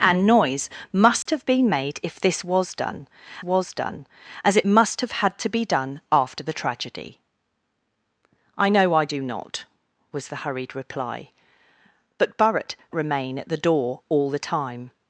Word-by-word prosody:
And 185 +1 +5
noise 205 - +4 0.2
must 225 +5 +5
have 315 -5 -2
been 255 -2 +4
made 140 -5 -1
if 170 -2 -7
this 185 -3 +1
was 185 0 0
done 140 - -6 0.3
was 185 0 0
done, 140 - -6 0.4
as 205 +1 +4
it 200 - +4
must 210 +2 +5
have 250 - -4
had 200 -1 0
to 225 - -3
be 230 +2 -1
done 135 -6 -2
after 130 - +2
the 160 - -6
tragedy." - - -6 1.4
"I 200 0 +4
know 190 -5 +5
I 155 -1 +4
do 145 -2 -5
not," 120 -4 -7 0.5
was 140 -2 -8
the 145 - -8
hurried 130 -4 -6
reply. 135 -1 -8 0.9
"But - - +1
Burritt 220 +1 +2 0.2
remain 140 -4 -2
at - - -10
the 160 - -2
door 145 -6 +1
all 145 -3 +2
the 145 0 -3
time. 125 -3 -5
160 Hz, 165 wpm, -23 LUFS, 140-200 Hz, 1.4 s, And